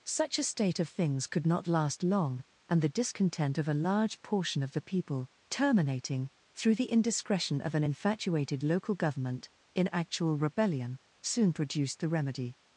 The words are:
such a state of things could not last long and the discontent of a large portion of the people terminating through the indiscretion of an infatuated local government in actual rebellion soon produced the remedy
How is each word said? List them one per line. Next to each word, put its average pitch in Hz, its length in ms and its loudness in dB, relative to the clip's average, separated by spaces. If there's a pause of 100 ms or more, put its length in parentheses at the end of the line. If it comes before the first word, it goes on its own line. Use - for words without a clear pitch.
such - 360 -2
a 294 40 0
state 196 360 0
of 165 100 0
things 139 380 0
could 156 180 -2
not 170 220 2
last 160 360 0
long 165 400 0 (260)
and 170 120 4
the 156 80 2
discontent 160 680 0
of 151 100 -2
a 151 60 0
large 196 480 0
portion 175 420 -2
of 135 80 -6
the 147 100 -4
people 143 480 -4 (200)
terminating 139 800 0 (240)
through 220 220 2
the 247 160 -2
indiscretion 214 720 0
of 156 140 -4
an 151 80 2
infatuated 151 840 0
local 180 320 0
government 131 540 -4 (260)
in 185 140 2
actual 165 480 -2
rebellion 147 640 0 (220)
soon 208 320 2
produced 143 460 -2
the 160 100 -2
remedy 135 480 -2 (180)